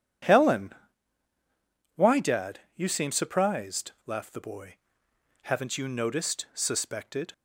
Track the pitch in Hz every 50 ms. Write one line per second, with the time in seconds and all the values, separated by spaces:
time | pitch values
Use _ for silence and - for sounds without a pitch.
0 | _ _ _ _ - - 185 254 311 285 135 98 98 98 - - _ _ _ _
1 | _ _ _ _ _ _ _ _ _ _ _ _ _ _ _ _ _ _ _ -
2 | 175 226 269 285 208 151 123 104 92 95 - - - _ _ - 175 180 - -
3 | 156 143 - - - - - 180 190 208 202 127 101 98 92 - - - - _
4 | _ - 110 107 - - - 120 - 113 104 101 95 95 - _ _ _ _ _
5 | _ _ _ _ _ _ _ _ _ - 135 - 135 120 - - 135 135 127 120
6 | 117 117 120 156 170 - - - - _ _ - - - 123 - - _ 113 107
7 | - _ - 135 160 - - _